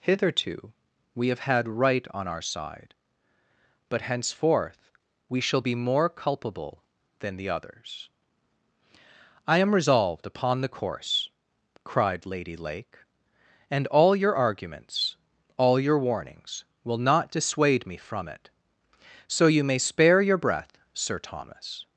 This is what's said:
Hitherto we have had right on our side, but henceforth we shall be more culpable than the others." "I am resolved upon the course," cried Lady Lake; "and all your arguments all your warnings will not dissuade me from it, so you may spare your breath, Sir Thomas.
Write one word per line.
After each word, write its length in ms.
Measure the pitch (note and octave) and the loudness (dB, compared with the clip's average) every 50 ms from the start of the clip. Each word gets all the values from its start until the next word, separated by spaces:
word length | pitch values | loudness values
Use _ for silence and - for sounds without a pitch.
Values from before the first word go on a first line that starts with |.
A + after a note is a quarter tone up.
Hitherto 680 | - - F#3+ G3+ G#3 E3+ - - - - D#2+ - - G#2+ _ _ _ _ _ _ _ _ _ | 2 2 2 2 2 0 0 0 -4 -4 -10 -10 -12 -18 _ _ _ _ _ _ _ _ _
we 140 | A#2+ A#2+ | -2 0
have 140 | B2+ B2 - | 0 0 -2
had 260 | - C#3 C3 A#2+ A#2 | 0 0 0 0 0
right 400 | A#2 A2 A2+ C3 C3+ B2+ B2+ - - | -2 -2 0 2 2 2 0 -4 -8
on 160 | - G2+ F#2+ | -10 -8 -8
our 140 | F2+ E2 E2 | -8 -8 -8
side, 540 | - - - E2 D#2 D2 - - - _ _ _ _ _ _ _ _ _ _ _ _ _ _ _ _ _ _ _ _ | -8 -10 -10 -8 -10 -10 -14 -16 -20 _ _ _ _ _ _ _ _ _ _ _ _ _ _ _ _ _ _ _ _
but 140 | _ B2 A#2 | _ -6 -4
henceforth 800 | - - B2 B2 A#2 - - - - D#3+ D#3+ A2+ E2+ D#2 - _ _ _ _ _ _ _ _ _ _ | -2 -4 -4 -4 -4 -8 -6 0 2 2 2 2 0 -4 -10 _ _ _ _ _ _ _ _ _ _
we 140 | _ B2+ B2+ | _ -4 -4
shall 180 | - - - C3+ | -2 0 -2 0
be 160 | A#2+ B2+ A#2+ | 0 0 -2
more 340 | A#2+ A#2+ B2 C3 C#3+ D#3+ E3+ | -2 -2 0 0 2 0 0
culpable 760 | - - - D3 C#3 - - A#2 F#2 F2 D2+ C#2+ - _ _ _ _ _ _ _ _ _ | -4 -4 -4 -4 -4 -2 -6 -8 -8 -8 -10 -10 -12 _ _ _ _ _ _ _ _ _
than 180 | - G2+ F#2+ | -8 -8 -8
the 120 | F#2 F#2+ G2 | -6 -4 -4
others." 600 | F2 D#2+ - - - A#2 _ - - - - - _ _ _ _ _ _ _ _ _ _ _ _ _ _ _ _ _ - - - - - - - _ _ _ - | -4 -4 -6 -12 -20 -20 _ -18 -18 -18 -18 -20 _ _ _ _ _ _ _ _ _ _ _ _ _ _ _ _ _ -20 -20 -20 -20 -20 -20 -20 _ _ _ 0
"I 100 | D#3+ F3 | 2 2
am 160 | F#3+ G3+ G#3 | 4 2 2
resolved 500 | F#3+ D3 D3 C3+ A#2 G2+ F2+ E2 - - | 2 4 4 4 4 4 2 -2 -6 -10
upon 360 | F#2+ _ - - B2+ B2+ C3 | -14 _ -4 -2 0 0 0
the 80 | C3 C3 | -2 -6
course," 640 | - - A2 F#2 D#2 - - - - - - - _ _ _ _ _ _ _ _ _ - | -6 -6 -6 -6 -6 -8 -6 -4 -4 -4 -4 -6 _ _ _ _ _ _ _ _ _ -20
cried 440 | _ - - B2+ A2 G2 F2+ E2+ - | _ -2 0 0 0 0 -2 -4 -8
Lady 300 | G2 F#2+ F#2 F2 F2 E2 | -10 -10 -8 -8 -10 -12
Lake; 400 | E2 E2 D2+ D2+ F#2 A#2 _ - - _ _ _ _ _ _ _ _ _ _ _ _ _ _ | -10 -8 -8 -8 -10 -12 _ -20 -20 _ _ _ _ _ _ _ _ _ _ _ _ _ _
"and 160 | C#3+ C#3 C3+ - | -4 -2 -2 4
all 260 | - D3 D#3+ F#3 G3+ | 6 6 6 6 6
your 220 | G3 F#3+ G3+ - | 4 2 0 2
arguments 800 | C3 B2+ A2+ G2+ - F#2+ E2+ D#2 C#2+ - _ - - - - - _ _ _ _ _ _ _ _ | 2 0 0 0 -4 -10 -12 -12 -16 -16 _ -4 -2 -2 -2 -4 _ _ _ _ _ _ _ _
all 240 | - B2+ B2+ B2+ C3 | 2 4 4 4 4
your 180 | C3+ C#3+ D3+ D3 | 2 2 2 2
warnings 680 | C3 B2 A#2 G2 C#2+ C2 - - _ - - - - _ _ _ _ | 2 0 -2 -4 -6 -10 -18 -20 _ -16 -16 -16 -18 _ _ _ _
will 140 | A#2+ A#2 A#2 | -4 -4 0
not 340 | B2 C3 D3 E3+ - - | 2 2 2 2 0 -2
dissuade 520 | - D#3+ - - - D3+ D3 C#3+ C3+ A#2+ - | -4 -4 -4 -2 0 2 4 4 4 2 0
me 120 | F#2+ F2 | -6 -14
from 320 | - - - A2 G2+ F2 D#2 | -14 -12 -10 -8 -8 -8 -10
it, 220 | - - _ - _ _ _ _ _ _ _ _ _ _ _ - - - _ | -14 -16 _ -20 _ _ _ _ _ _ _ _ _ _ _ -20 -20 -20 _
so 220 | _ - - E3+ D#3+ | _ 2 4 6 6
you 160 | D#3 D3+ C#3+ | 6 4 2
may 140 | C#3 C3 B2+ | 2 0 0
spare 440 | - - - - D#3 E3 F3+ F#3+ | -2 -2 2 6 6 8 8 6
your 160 | G3+ G3 G3 F3+ | 4 2 0 2
breath, 400 | - A#2+ F2 D2+ - _ _ _ _ _ _ | 0 -2 -2 -2 -6 _ _ _ _ _ _
Sir 240 | - - - G2+ E2+ | -8 -6 -6 -6 -8
Thomas. 680 | - - - D2+ - - - - - - - - - _ _ | -8 -12 -14 -14 -14 -16 -18 -18 -16 -16 -16 -16 -18 _ _